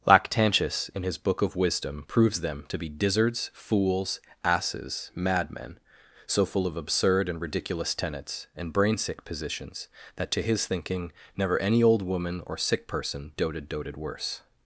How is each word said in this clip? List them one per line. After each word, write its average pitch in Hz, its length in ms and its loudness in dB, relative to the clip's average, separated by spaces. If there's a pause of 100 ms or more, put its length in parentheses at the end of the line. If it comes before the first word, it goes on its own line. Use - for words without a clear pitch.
Lactantius, 95 880 4
in 95 80 -4
his 90 160 -4
book - 240 0
of 92 120 -2
wisdom, 76 520 0
proves 110 340 4
them 73 280 -4
to - 80 -4
be 80 120 -6
dizzards, 101 640 0
fools, 95 680 0 (240)
asses, - 720 -2
madmen, 90 640 -4 (480)
so - 180 2
full 95 220 0
of 82 100 -4
absurd 92 540 2
and 85 100 -6
ridiculous 82 540 -4
tenets, - 640 -6
and 80 180 -6
brain 104 240 4
sick - 280 -6
positions, - 640 -8 (260)
that - 160 -4
to 98 100 0
his 110 240 0
thinking 90 460 -4 (260)
never 95 240 2
any 113 220 4
old 113 180 6
woman 90 460 -2
or 80 100 -6
sick - 300 0
person 73 500 -6
doted 78 320 -2
doted 73 260 -6
worse. - 460 -8 (240)